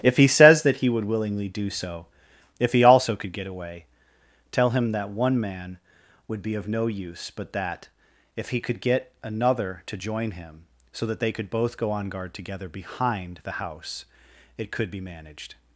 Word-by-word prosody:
If 125 0 +4
he 140 - +9
says 155 +3 +10
that 140 -2 +3
he 130 - +1
would 115 -3 -1
willingly 105 -2 -2
do 100 +1 -5
so, 85 -3 -7 0.5
if 120 +1 0
he 120 -1 +6
also 125 -2 +8
could 100 -1 -9
get 95 +2 -8
away, 85 -3 -11 0.7
tell 125 -1 +3
him 120 -3 0
that 100 -2 -4
one 125 +5 0
man 90 -4 -8 0.5
would 110 -2 -7
be 110 +1 -5
of 105 -1 -7
no 115 +1 -1
use 95 -6 -8
but - - -11
that, - - -6 0.5
if - - -8
he 125 - -2
could 120 0 -6
get 130 0 0
another 110 -5 -2
to 105 - -8
join 110 +2 -5
him, 80 -3 -16 0.3
so - - -6
that 110 +2 -5
they 110 -1 0
could 110 -4 -8
both 120 +1 -2
go 115 -2 -3
on 105 -2 -4
guard 95 -1 -9
together 95 -1 -10
behind 95 -1 -5
the - - -9
house, - - -8 0.5
it - - -8
could - - -4
be 100 -2 -10
managed. 80 -5 -14
105 Hz, 195 wpm, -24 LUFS, 95-120 Hz, 0.7 s, says